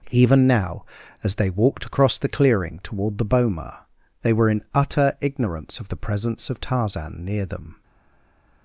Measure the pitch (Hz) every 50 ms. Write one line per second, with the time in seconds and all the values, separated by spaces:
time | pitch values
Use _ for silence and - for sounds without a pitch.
0 | - - - 123 123 113 135 135 131 131 127 110 95 90 85 - - - - -
1 | - - - _ - 101 - - 104 95 87 101 113 139 - - - - - -
2 | 139 131 - - - 123 - - 143 135 117 98 90 82 - 82 - - 113 98
3 | 98 107 104 104 117 101 127 123 123 113 92 80 71 73 - - _ _ _ _
4 | _ _ _ _ - 120 113 110 113 110 107 107 - _ - 143 139 - - 151
5 | 139 139 - _ 139 143 - - 123 98 82 78 76 - - - 104 - - -
6 | - - 107 101 107 117 110 - - - 127 - - - 131 127 113 104 - 87
7 | 78 80 82 82 87 92 104 104 98 82 - - 80 80 - _ _ _ _ _
8 | _ _ _ _ _ _ _ _ _ _ _ _